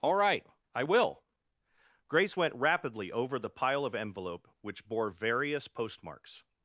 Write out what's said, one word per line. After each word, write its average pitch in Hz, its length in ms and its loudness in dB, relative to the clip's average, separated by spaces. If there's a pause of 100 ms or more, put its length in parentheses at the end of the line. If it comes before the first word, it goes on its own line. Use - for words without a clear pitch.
"All 165 140 4
right, 196 300 4 (280)
I 123 100 0
will." 170 420 2 (840)
Grace 180 280 2
went 165 200 0
rapidly 123 580 0
over 127 260 -2
the 107 120 -6
pile 139 340 0
of 120 100 -4
envelope 95 540 -8 (120)
which 101 280 -12
bore 110 220 -2
various 120 600 -2
postmarks. - 760 -10 (200)